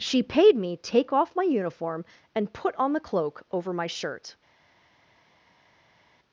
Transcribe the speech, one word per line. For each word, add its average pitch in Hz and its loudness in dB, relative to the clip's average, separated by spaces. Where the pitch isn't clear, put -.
She 254 0
paid 359 6
me 180 -4
take - 0
off 285 0
my 370 0
uniform, 175 -2
and 208 -2
put - -4
on 269 0
the 311 0
cloak 165 -4
over 180 -4
my 175 -4
shirt. - -10